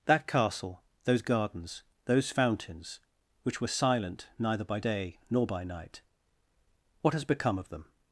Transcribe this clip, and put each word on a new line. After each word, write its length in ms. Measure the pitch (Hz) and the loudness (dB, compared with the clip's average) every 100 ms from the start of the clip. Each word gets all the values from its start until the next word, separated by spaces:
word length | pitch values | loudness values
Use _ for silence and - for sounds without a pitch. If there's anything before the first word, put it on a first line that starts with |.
That 200 | - 151 | 6 4
castle, 560 | - 139 107 - 92 90 _ _ | 4 2 2 0 -10 -12 _ _
those 180 | - 123 | 0 2
gardens, 640 | 120 117 107 87 85 - _ _ | 2 0 0 -6 -12 -14 _ _
those 260 | - 127 135 | 2 2 2
fountains 680 | - 123 110 - 82 82 - _ _ _ _ | 2 2 2 -4 -14 -14 -18 _ _ _ _
"which 160 | 135 - | -6 -4
were 80 | 120 | -4
silent 640 | - 131 123 92 - - - | 0 2 2 -2 -8 -16 -4
neither 260 | 113 110 | -2 0
by 160 | 104 104 | -2 -2
day 400 | 113 104 92 - _ | 0 -2 -4 -10 _
nor 200 | 123 120 | 0 0
by 160 | 92 | -2
night:" 380 | 90 87 82 - _ _ _ _ _ _ _ _ _ _ | -6 -10 -12 -20 _ _ _ _ _ _ _ _ _ _
what 120 | 156 | 0
has 100 | 156 | 0
become 340 | 135 143 131 98 | 0 0 2 0
of 120 | 92 | -4
them? 160 | 78 - _ _ | -12 -14 _ _